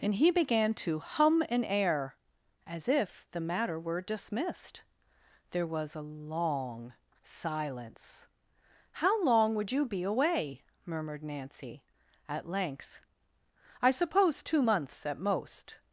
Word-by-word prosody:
And 205 Hz, 0 st, +1 dB
he 320 Hz, -, +7 dB
began 230 Hz, -11 st, +3 dB
to 160 Hz, -6 st, -2 dB
hum 310 Hz, -, +4 dB
an 240 Hz, +1 st, +2 dB
air, 175 Hz, -11 st, +1 dB, 0.5 s
as 170 Hz, +5 st, -6 dB
if 265 Hz, -8 st, +1 dB
the 170 Hz, -, -4 dB
matter 170 Hz, +1 st, -1 dB
were 165 Hz, +2 st, -3 dB
dismissed. 215 Hz, -, -5 dB, 0.7 s
There 175 Hz, -1 st, 0 dB
was 155 Hz, -1 st, -4 dB
a 155 Hz, -, -6 dB
long 150 Hz, -6 st, -4 dB, 0.3 s
silence. 150 Hz, -7 st, -6 dB, 0.7 s
'How 405 Hz, +1 st, +3 dB
long 225 Hz, -6 st, +5 dB
would 210 Hz, -2 st, -1 dB
you 285 Hz, +3 st, +2 dB
be 200 Hz, -8 st, -4 dB
away?' 205 Hz, -, +1 dB, 0.2 s
murmured 155 Hz, -3 st, -5 dB
Nancy, 145 Hz, -3 st, -9 dB, 0.4 s
at -, -, -5 dB
length. 175 Hz, -7 st, -4 dB, 0.8 s
'I 255 Hz, -, +8 dB
suppose 350 Hz, +2 st, +3 dB
two 310 Hz, -4 st, +2 dB
months 205 Hz, -, +1 dB
at 145 Hz, -1 st, -3 dB
most. 200 Hz, +1 st, -3 dB
180 Hz, 130 wpm, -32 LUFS, 155-240 Hz, 0.8 s, I